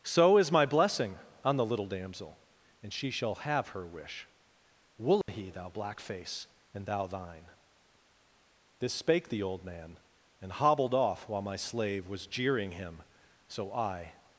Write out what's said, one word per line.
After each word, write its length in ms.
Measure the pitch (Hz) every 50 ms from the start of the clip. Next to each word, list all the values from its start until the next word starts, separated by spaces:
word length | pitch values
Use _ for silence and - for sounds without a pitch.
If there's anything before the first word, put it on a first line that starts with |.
| -
So 340 | - - 170 170 180 202
is 140 | 208 185 147
my 140 | 170 160 147
blessing 540 | 135 147 151 180 202 - - 127 101 95 - - - - - -
on 140 | 135 139
the 80 | 135 117
little 200 | 107 120 104 101
damsel, 540 | 95 98 92 92 95 90 - 98 78 78 - _ _ _ _ _ _ _ _
and 100 | - 101
she 200 | - - - 135
shall 240 | 120 - 123 110 98
have 340 | - - 147 147 139 113 -
her 160 | - 98 90
wish, 420 | 85 85 80 73 - - - - - _ _ _ _ _ _ _ _ _ _ _ _ _
wullahy, 540 | - 110 135 190 208 - - 85 110 98 95
thou 180 | 85 92 90 92
black 300 | - 107 104 101 107 -
face! 480 | - - 104 92 82 - - - - - _ _ _ _ -
and 140 | 101 98
thou 200 | 104 104 101 98
thine.' 420 | 92 95 95 90 87 85 80 82 85 - _ _ _ _ _ _ _ _ _ _ _ _ _ _ _ _ _ _ _ _ _ _ _ _
This 160 | _ 127 120 -
spake 340 | - - - 160 175 170
the 140 | - 123 104
old 220 | 98 92 95 90 87
man, 360 | 92 87 85 82 82 87 - _ _ _ _ _ _ _ _
and 140 | 95 92 90
hobbled 400 | - 139 151 151 143 135 120 127
off 340 | 131 127 104 90 - -
while 140 | - 107 98
my 160 | 98 101 98
slave 500 | 92 - - - 117 110 101 98 98 90
was 180 | 90 101 92 -
jeering 440 | - - 127 127 135 135 117 101 95
him. 320 | 87 87 95 85 82 85 - - _ _ - _ _ _ _
So 260 | _ - - 101 98 107
I 400 | 123 113 101 92 87 85 85 - - _ - _